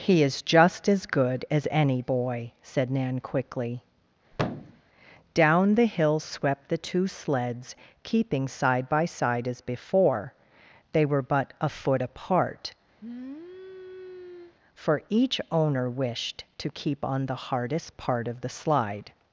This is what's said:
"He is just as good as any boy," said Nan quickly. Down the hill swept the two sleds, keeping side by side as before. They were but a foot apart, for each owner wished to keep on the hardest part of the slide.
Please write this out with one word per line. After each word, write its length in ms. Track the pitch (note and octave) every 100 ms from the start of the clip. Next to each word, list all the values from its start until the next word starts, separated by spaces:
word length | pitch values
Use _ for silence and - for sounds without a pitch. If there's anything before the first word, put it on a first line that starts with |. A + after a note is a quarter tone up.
"He 220 | - F3
is 180 | C#3 -
just 480 | - E3 F3+ - -
as 160 | G3
good 400 | - - B2+ B2+ -
as 160 | D3+ -
any 320 | D#3 C#3+ B2+
boy," 520 | B2 B2+ B2 A#2+ A#2 _
said 280 | - - B2+
Nan 300 | C3+ C3 B2+
quickly. 640 | - C#3 - - A#2+ B2 _ _ _ _ _ - - - - - _ _ - - _
Down 400 | - D#3 E3+ G3
the 100 | G#3+
hill 340 | A#3 - D#3 D#3
swept 500 | - - C#3+ C#3 -
the 80 | D#3+
two 280 | - F3+ F#3+
sleds, 680 | - - C3+ B2 A#2+ B2+ - - _
keeping 440 | - A3+ A3+ C3+ C3+
side 420 | - C3+ B2+ B2+
by 160 | D3+
side 420 | F3 - B2+ A#2+ B2
as 140 | A#2+
before. 720 | - B2 - F#3+ F3 A#2+ A#2 _ _ _ - - _
They 120 | D#3+
were 160 | D3 C#3+
but 320 | B2+ C#3 C3 -
a 80 | D#3
foot 320 | - - C3
apart, 720 | B2+ - - F3+ A#2+ - - - _ _ A3+ A#3+ B3+ D4 F4 F#4 F#4+ F#4+ F#4 F#4 F#4 F#4 F4+ F4 F4 _ _
for 300 | - - D3 -
each 300 | G#3+ C4 - -
owner 360 | E3 D#3 C3 B2
wished 560 | B2 B2+ A#2 - - - -
to 120 | D3+
keep 340 | - - C#3+
on 240 | B2+ C3+ C3
the 240 | B2+ -
hardest 460 | B2+ A#2+ D#3+ - -
part 280 | - A#2+ A#2
of 140 | A#2+
the 100 | -
slide. 640 | - E3 D3 G#2+ G#2 - _ _